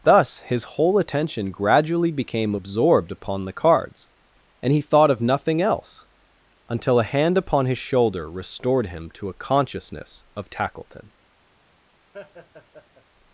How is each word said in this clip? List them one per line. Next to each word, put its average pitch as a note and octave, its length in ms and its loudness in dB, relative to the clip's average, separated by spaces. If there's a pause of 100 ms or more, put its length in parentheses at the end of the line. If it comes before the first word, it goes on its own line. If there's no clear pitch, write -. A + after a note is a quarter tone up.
Thus, E3+ 380 4
his B2 220 -2
whole F3 340 0
attention C#3+ 540 -2
gradually D#3 600 2
became A2+ 440 -2
absorbed G2 580 2
upon G2 340 -6
the F#2 60 -8
cards; - 580 0 (520)
and B2+ 100 0
he D3+ 100 2
thought D3+ 280 4
of A#2 120 0
nothing C#3+ 380 0
else, - 460 -4 (640)
until A#2+ 300 2
a A2 100 0
hand D#3+ 280 2
upon D3 280 0
his B2+ 140 -2
shoulder F#2+ 500 0
restored G#2+ 580 -2
him E2 280 -12
to G2+ 140 -10
a - 80 -12
consciousness - 880 -4 (120)
of - 180 -12
Tackleton. - 600 -10 (2250)